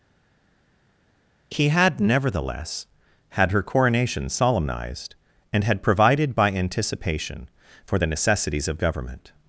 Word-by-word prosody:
He 150 -1 +2
had, 180 +5 +4
nevertheless, 100 - -1 0.5
had 95 -2 +3
her 105 0 +1
coronation 120 - +1
solemnized, 75 - -2 0.4
and 105 -1 +1
had 105 -3 0
provided 135 +5 +4
by 105 -2 +4
anticipation 90 -4 -4 0.4
for 100 - -1
the 85 -3 +1
necessities 80 -1 0
of - - -4
government. 60 0 -5
105 Hz, 105 wpm, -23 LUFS, 80-125 Hz, 0.5 s, had